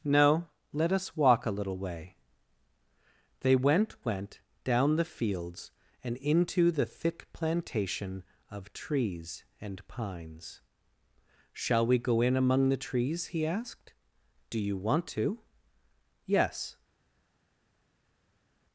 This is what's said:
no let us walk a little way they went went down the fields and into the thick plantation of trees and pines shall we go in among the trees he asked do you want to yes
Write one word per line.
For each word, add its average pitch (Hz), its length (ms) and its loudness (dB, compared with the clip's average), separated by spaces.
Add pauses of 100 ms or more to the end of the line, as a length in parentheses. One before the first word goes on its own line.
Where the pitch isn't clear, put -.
no 147 440 4 (260)
let 160 180 0
us 190 240 -2
walk 127 300 6
a 110 80 0
little 98 240 -2
way 90 400 -8 (1200)
they 131 140 4
went 143 480 2
went 101 360 -4 (240)
down 131 320 2
the 160 100 0
fields 90 640 -4 (340)
and 123 140 -4
into 170 540 2
the 143 160 0
thick - 460 -6
plantation 104 920 -4 (260)
of 101 240 -12
trees 95 720 -4 (160)
and 98 280 -10
pines 85 760 -10 (920)
shall 117 340 0
we 123 120 4
go 120 240 2
in 127 120 2
among 131 360 4
the 135 80 0
trees 135 480 -2
he 160 180 -4
asked 190 480 -6 (560)
do 113 100 -4
you 101 200 -2
want 120 300 0
to 156 340 -2 (840)
yes - 540 -2 (2000)